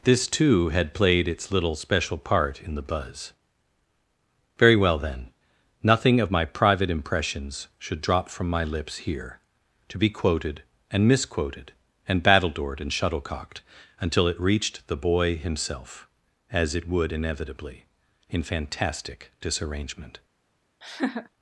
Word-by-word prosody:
This, 125 0 +5
too, 125 - +4
had 80 -2 -1
played 90 -3 +4
its 85 +5 -5
little 85 -4 0
special - - -1
part - - -1
in - - -9
the 75 - -6
buzz? 70 - -8 1.2
Very 115 -1 +9
well, 95 -6 +4
then, 65 -4 -8 0.5
nothing 115 +3 +6
of 105 -3 0
my 85 -3 +2
private 100 +1 +3
impressions 70 -3 -4
should - - -7
drop 90 +1 0
from 90 - -6
my 85 -1 -1
lips 75 -1 -6
here, 65 0 -8 0.5
to - - -10
be 110 - +4
quoted 80 -7 -2 0.3
and 100 +2 +2
misquoted 125 - 0 0.3
and 90 -3 0
battledored 90 -8 +4
and - - -5
shuttlecocked, - - -4 0.4
until 90 - +2
it 85 0 -2
reached 100 +3 0
the - - -3
boy 85 -1 +1
himself 80 -2 -7 0.4
(as 85 -2 0
it 85 -1 -5
would 85 -2 -1
inevitably) 80 -1 -7 0.5
in - - -2
fantastic 75 -3 -6
disarrangement. 75 -4 -6
85 Hz, 130 wpm, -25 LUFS, 80-100 Hz, 1.2 s, Very